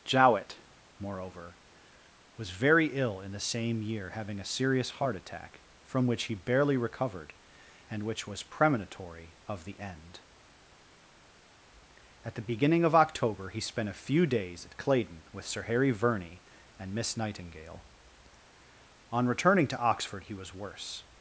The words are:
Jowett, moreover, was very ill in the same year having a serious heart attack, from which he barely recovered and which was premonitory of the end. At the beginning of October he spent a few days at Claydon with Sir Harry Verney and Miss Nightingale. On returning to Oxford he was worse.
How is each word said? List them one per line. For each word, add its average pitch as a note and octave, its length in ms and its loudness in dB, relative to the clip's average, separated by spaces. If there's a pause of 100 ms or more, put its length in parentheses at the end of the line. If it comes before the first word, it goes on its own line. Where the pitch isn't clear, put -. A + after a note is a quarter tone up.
Jowett, B2+ 520 6 (440)
moreover, F#2 580 -8 (800)
was A2 120 -8
very C#3+ 380 6
ill B2 320 -2
in G2 120 -10
the G2+ 80 -8
same A2+ 420 -2
year A2 340 -6
having G#2 240 -6
a F#2+ 60 -10
serious C3 460 0
heart B2+ 240 -2
attack, - 460 -14 (240)
from B2+ 220 0
which A#2 160 0
he A#2 120 -4
barely C3 420 2
recovered A2+ 560 -4 (560)
and G#2 140 -6
which A2 240 -4
was G2+ 160 -10
premonitory F2+ 920 0 (140)
of F2+ 180 -8
the G2+ 140 -12
end. F2 420 -14 (2000)
At A#2 100 -10
the A#2+ 60 -6
beginning C3+ 420 4
of D#3+ 120 4
October A2 540 4
he A2 120 -6
spent - 280 -4
a - 140 -10
few E3 220 4
days G2 400 -2
at - 120 -20
Claydon G2+ 440 0 (120)
with F#2+ 140 -12
Sir G#2 160 -6
Harry B2+ 280 2
Verney G2 500 0 (380)
and F#2+ 140 -8
Miss A2+ 240 -4
Nightingale. F2 680 -8 (1300)
On B2 160 2
returning E3 400 4
to A#2+ 120 -6
Oxford A2 480 0
he A2 60 -10
was F#2+ 220 -12
worse. - 480 -10 (180)